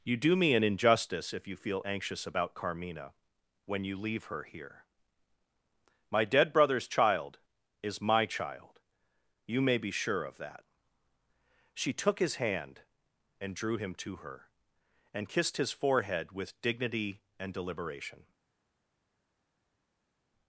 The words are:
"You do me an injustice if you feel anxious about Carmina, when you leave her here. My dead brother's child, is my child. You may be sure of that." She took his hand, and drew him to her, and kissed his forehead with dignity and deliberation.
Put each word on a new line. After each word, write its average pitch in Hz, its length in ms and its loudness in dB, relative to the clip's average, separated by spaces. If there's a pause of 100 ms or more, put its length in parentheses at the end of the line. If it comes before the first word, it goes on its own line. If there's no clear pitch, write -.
"You 120 140 -2
do 156 180 4
me 170 200 4
an 110 80 6
injustice 107 680 4
if 98 140 -8
you 98 80 -8
feel 95 280 -4
anxious 98 420 -6
about 87 280 -2
Carmina, 85 600 -6 (520)
when 98 180 -2
you 98 140 -4
leave 110 280 -4
her 76 180 -8
here. - 420 -16 (1200)
My 110 140 4
dead 139 300 4
brother's 135 340 4
child, 92 520 2 (420)
is 104 200 -6
my 110 240 4
child. - 560 -10 (640)
You 123 160 -2
may 131 160 4
be 104 140 -4
sure 92 340 -2
of 67 120 -12
that." - 280 -12 (1080)
She - 200 -4
took - 260 0
his 175 160 0
hand, 87 460 -4 (580)
and 98 160 -8
drew 113 220 -2
him 98 200 -6
to 98 220 -10
her, 67 320 -16 (640)
and 107 160 -6
kissed - 300 0
his - 160 0
forehead 98 600 0
with 92 280 -8
dignity 113 600 -4 (180)
and 95 140 -8
deliberation. 85 720 -8 (2250)